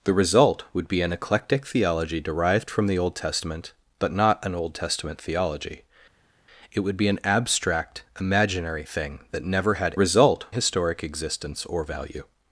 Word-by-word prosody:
The 100 - +3
result 95 -2 +5
would - - -3
be 90 - 0
an 85 0 0
eclectic 120 +9 -1
theology 85 -10 0
derived 85 +7 0
from 110 -2 +1
the 95 -2 +1
Old 90 -1 -1
Testament, 80 0 -4 0.3
but - - 0
not 105 +4 +3
an 95 -2 -4
Old 85 -2 -5
Testament - - -4
theology; 80 -6 -4 0.9
it - - -2
would 100 -1 -2
be 105 - +2
an 100 -1 +1
abstract, 100 -5 +1 0.2
imaginary 95 -5 +1
thing 70 -2 -7
that - - -5
never 95 +4 +1
had - - -2
result 95 -2 +5
historic 85 -1 0
existence 80 0 -5
or - - -4
value. - - -9
90 Hz, 160 wpm, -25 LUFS, 80-100 Hz, 0.9 s, result